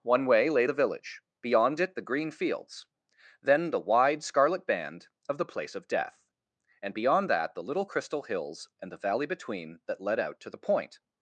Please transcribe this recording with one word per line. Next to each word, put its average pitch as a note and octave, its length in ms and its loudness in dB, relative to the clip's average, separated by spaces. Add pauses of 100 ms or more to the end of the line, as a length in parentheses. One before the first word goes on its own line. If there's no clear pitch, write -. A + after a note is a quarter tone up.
One B2 220 4
way B2 240 6
lay B2+ 160 4
the C#3 100 2
village; B2+ 480 -2 (200)
beyond B2 400 4
it F#3 140 -2
the A#2 60 -6
green D3 300 -4
fields; - 560 -6 (560)
then D3+ 280 4
the - 100 0
wide B2+ 420 2
scarlet D3+ 420 2
band E2+ 440 -4 (200)
of C#3+ 80 -4
the C3+ 80 -2
Place - 300 -8
of F#2+ 120 -10
Death. - 420 -4 (520)
And G2+ 140 -10
beyond D3+ 340 0
that E2 260 0
the E2+ 80 -10
little D#3+ 220 -4
crystal D3 360 -6
hills E2 460 -6 (120)
and F#2 120 -12
the E2 60 -14
valley A2 280 -2
between F#2+ 600 -8
that F#2+ 120 -6
led G#2 200 -2
out D#2 220 -6
to A2+ 80 -14
the A2+ 80 -14
point. - 420 -2 (220)